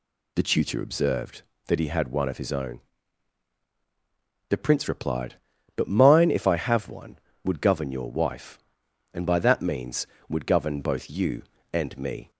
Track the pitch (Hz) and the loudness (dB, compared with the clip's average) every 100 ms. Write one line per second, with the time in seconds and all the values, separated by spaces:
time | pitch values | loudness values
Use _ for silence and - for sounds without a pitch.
0 | _ _ _ - - - 73 57 53 - | _ _ _ -4 0 0 0 -4 -6 -2
1 | 71 64 57 - _ _ - 85 78 82 | 0 0 -6 -14 _ _ -2 0 0 -2
2 | 67 69 67 62 65 69 65 60 _ _ | -2 -2 -2 -4 -6 -4 -6 -10 _ _
3 | _ _ _ _ _ _ _ _ _ _ | _ _ _ _ _ _ _ _ _ _
4 | _ _ _ _ _ 101 - 147 - 76 | _ _ _ _ _ -2 2 2 2 -4
5 | 71 62 60 - _ _ _ - - 101 | -4 -4 -6 -12 _ _ _ -4 0 6
6 | 135 156 170 98 98 87 120 117 - 95 | 8 8 4 2 2 0 2 0 -2 -16
7 | - - _ _ 92 82 104 85 71 65 | -16 -20 _ _ -4 2 2 2 -2 -4
8 | 60 65 78 64 - - _ _ _ _ | -6 -2 -2 -4 -14 -20 _ _ _ _
9 | _ 90 87 87 113 127 90 69 62 64 | _ -4 0 2 4 2 0 -4 -6 -8
10 | - _ _ 80 - 87 76 73 73 67 | -10 _ _ -6 2 0 2 -2 -2 -4
11 | - 80 87 58 - _ _ 85 71 - | -4 -4 -2 -4 -10 _ _ -4 -4 -6
12 | 67 57 57 | -6 -6 -12